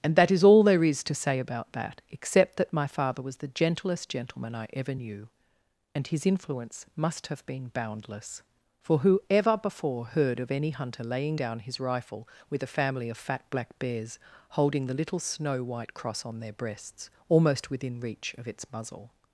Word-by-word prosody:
And 155 Hz, +2 st, +2 dB
that 180 Hz, +1 st, +8 dB
is 190 Hz, -1 st, +4 dB
all 210 Hz, +2 st, +13 dB
there 190 Hz, -5 st, +7 dB
is 150 Hz, -4 st, +3 dB
to 150 Hz, -, -2 dB
say 140 Hz, -1 st, 0 dB
about 120 Hz, -2 st, -6 dB
that, -, -, -7 dB
except 190 Hz, -1 st, +3 dB
that 185 Hz, -, 0 dB
my 145 Hz, -3 st, +1 dB
father 135 Hz, -1 st, -2 dB
was 130 Hz, -1 st, -9 dB
the 145 Hz, -, -8 dB
gentlest 165 Hz, +5 st, -1 dB
gentleman 120 Hz, -2 st, -7 dB
I 110 Hz, -1 st, -8 dB
ever 135 Hz, 0 st, -4 dB
knew 110 Hz, -4 st, -10 dB, 0.7 s
and 140 Hz, -3 st, -3 dB
his 160 Hz, -1 st, -3 dB
influence 145 Hz, -12 st, -2 dB
must 160 Hz, 0 st, -3 dB
have 150 Hz, -2 st, -8 dB
been 130 Hz, -2 st, -9 dB
boundless; 110 Hz, -3 st, -8 dB, 0.4 s
for 160 Hz, -2 st, +2 dB
who 195 Hz, 0 st, +6 dB
ever 210 Hz, +2 st, +5 dB
before 150 Hz, -, -4 dB
heard 125 Hz, -1 st, +1 dB
of 125 Hz, +2 st, -5 dB
any 145 Hz, +3 st, -1 dB
hunter 130 Hz, -5 st, -7 dB
laying 135 Hz, +6 st, -2 dB
down 120 Hz, -6 st, -3 dB
his 130 Hz, +1 st, -7 dB
rifle 125 Hz, -4 st, -5 dB, 0.2 s
with 140 Hz, -1 st, -3 dB
a 135 Hz, -, -7 dB
family 135 Hz, -5 st, -1 dB
of 115 Hz, -, -7 dB
fat 130 Hz, +2 st, -6 dB
black 130 Hz, -4 st, -5 dB
bears 115 Hz, -3 st, -5 dB, 0.3 s
holding 145 Hz, -2 st, +1 dB
the 130 Hz, -, -4 dB
little 160 Hz, +5 st, -2 dB
snow 145 Hz, -5 st, -3 dB
white 120 Hz, -2 st, -8 dB
cross 110 Hz, -2 st, -6 dB
on 115 Hz, -1 st, -10 dB
their 110 Hz, -2 st, -11 dB
breasts 105 Hz, -3 st, -9 dB, 0.2 s
almost 160 Hz, -5 st, +5 dB
within 130 Hz, -3 st, -6 dB
reach 115 Hz, -3 st, -6 dB
of 120 Hz, -1 st, -11 dB
its 110 Hz, -, -9 dB
muzzle? 110 Hz, +1 st, -12 dB
130 Hz, 190 wpm, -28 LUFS, 120-155 Hz, 0.7 s, all